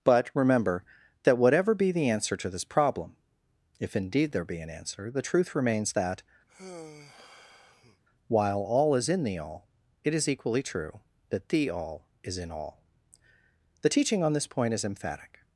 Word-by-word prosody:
But, 125 -1 +5
remember, 125 -10 +3 0.4
that - - +6
whatever 185 - +6
be 195 -2 +2
the 165 -8 +1
answer 105 -2 0
to 95 - -5
this 90 -1 -6
problem, - - 0 0.6
if - - -5
indeed 140 +12 0
there 85 - -3
be 85 0 -8
an 80 - -11
answer 100 +6 -9
the 135 - -2
truth 175 +7 0
remains 115 -7 +1
that: 90 +1 -2 2.0
"While 100 -2 +2
All 140 +7 +3
is 125 +4 +1
in 175 +1 +1
THE 95 -9 -3
ALL, 75 0 -12 0.4
it 150 +2 +1
is 155 -2 +1
equally 135 -1 -1
true - - -7 0.3
that - - -5
THE - - +2
ALL - - -8 0.2
is 90 -1 -6
in 85 -2 -9
All." 80 -1 -11 1.0
The 150 - +4
Teaching 235 - +3
on 155 -1 +3
this 150 0 0
point 115 -3 -1
is 110 - -1
emphatic. 100 -2 -8
120 Hz, 165 wpm, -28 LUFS, 100-150 Hz, 2.0 s, that